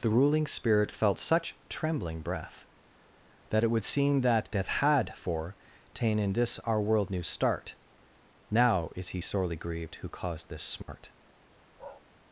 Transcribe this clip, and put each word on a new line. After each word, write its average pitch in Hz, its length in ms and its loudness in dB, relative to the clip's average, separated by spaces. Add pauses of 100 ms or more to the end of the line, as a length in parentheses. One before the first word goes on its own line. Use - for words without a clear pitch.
The 113 80 0
ruling 143 400 4
spirit 107 440 2
felt 101 280 2
such - 380 -2 (100)
trembling 98 540 -4
breath. 82 440 -8 (840)
That 107 140 4
it 113 80 2
would 117 120 2
seem 143 380 2
that 117 300 2
Death 98 160 0
Had, 139 480 2
for 82 400 -4 (380)
ta'en 110 260 0
in 98 140 2
this 117 260 2
our 110 220 0
world 104 280 2
new 92 140 -2
start: - 520 -2 (760)
Now 104 460 2
is 92 140 -6
he 90 120 -4
sorely 87 360 -2
grieved 82 400 -6
who - 140 -8
caused 85 400 -8
this 78 140 -6
smart. - 480 -8 (1200)